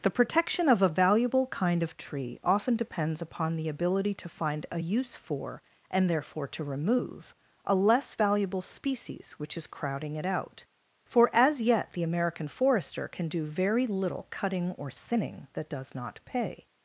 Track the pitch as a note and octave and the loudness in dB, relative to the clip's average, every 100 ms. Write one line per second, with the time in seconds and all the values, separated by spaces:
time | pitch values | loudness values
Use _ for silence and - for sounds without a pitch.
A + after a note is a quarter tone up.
0 | - - A#3+ D#4+ E4+ - E4 G#3+ F#3 D#3+ | 0 2 4 2 0 0 4 6 4 6
1 | F#3 G#3+ A#3+ C4 C4 - F3+ F3 E3 - | 4 6 4 2 0 0 2 2 0 -4
2 | - C#3+ B2 A#2 - G3+ - A#3 A3+ - | -6 -4 -4 -4 0 0 2 0 -2 -2
3 | D#3 D#3 E3 - D#3+ E3 D#3 D3 F3 F#3+ | -2 -2 -6 -4 -2 0 -4 0 0 2
4 | G3 G3 F3 - D#3 D3+ - E3+ E3+ A3 | 0 -4 -10 -4 -4 -4 -4 -4 0 -2
5 | C4 - - C#3 B2+ C3 _ _ _ F#3+ | -2 -10 -6 -6 -6 -10 _ _ _ 0
6 | F#3 D#3+ - D#3 C#3+ - C#3+ C#3 E3 B3 | 2 0 -2 -8 -6 -6 -6 -2 0 0
7 | - - - _ _ _ - F#3+ G3 B3 | -2 -10 -18 _ _ _ 0 2 4 2
8 | - - G#3 G#3 F#3+ F#3+ - - C#4 C4+ | 0 0 2 2 0 -4 -6 -6 -4 -4
9 | - C3+ - - D3 - - - C#3 C#3 | -6 -12 -12 -10 -8 -8 -10 -6 -6 -4
10 | D3+ D#3 F3+ F3+ - - - _ _ _ | -6 -4 -2 -4 -4 -14 -20 _ _ _
11 | _ A#3+ A#3 - C4+ D4 A3+ A3 - - | _ 6 6 8 4 4 2 2 0 -4
12 | E3 E3+ E3+ - D3+ - C4+ A3+ - - | -2 0 0 -2 -8 0 2 2 0 -8
13 | B2+ - E3 E3+ D3+ D3+ F#3+ A3+ B3+ F#3+ | -8 -6 -4 -2 -2 -2 0 2 0 0
14 | F#3 C#3 - - G3 F#3 F3+ - C#3 - | -2 -4 -10 -6 -2 -2 -4 -4 -10 -10
15 | - A#3 C#3+ G2+ D3 - D3+ C#3 C3 C3 | -4 -2 -2 -8 -10 -10 -6 -8 -8 -8
16 | B2 - - B3+ A3 - _ _ | -8 -12 -8 -4 -4 -8 _ _